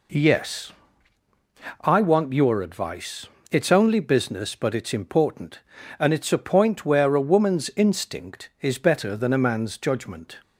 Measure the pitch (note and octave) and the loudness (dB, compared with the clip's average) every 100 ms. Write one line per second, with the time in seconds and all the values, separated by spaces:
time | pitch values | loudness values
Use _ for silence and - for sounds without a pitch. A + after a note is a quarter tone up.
0 | _ D3 D3+ A#2 - - - - _ _ | _ 2 4 2 0 -14 -16 -20 _ _
1 | _ _ _ _ _ _ - - - F#3 | _ _ _ _ _ _ -20 -4 2 2
2 | F#3+ D#3+ D3 C3 C3+ G#2+ F2+ - E2+ F2 | 4 2 2 2 2 2 -4 -6 -8 -8
3 | - - - _ _ D3+ - F#3 A3 A3 | -12 -14 -18 _ _ -2 4 4 6 2
4 | C#3+ C3 - F#2+ G#2+ - A2+ A2 - A2 | 2 0 0 -8 -8 -4 -4 -2 -4 -8
5 | F#2+ E3 D3+ - - - _ - - - | -2 0 0 -4 -16 -16 _ -20 -20 -2
6 | D3+ D3+ - D#3+ - F#3 A3 G3+ D3 C#3+ | 0 0 -2 -4 2 2 2 -2 0 2
7 | C#3 C#3+ C#3 G3 G#3 F3+ C3+ - G#3 F#3 | 4 2 2 2 2 -2 -4 0 2 0
8 | - C2+ F2+ - - _ C#3 B2+ F3 D3+ | -6 -10 -12 -18 -20 _ -6 0 0 0
9 | G#2 G#2 B2 C3 B2 A2+ A2 - D3+ B2+ | -4 -4 0 2 0 0 -6 -6 -4 -4
10 | - E2 E2 - _ | -8 -16 -16 -20 _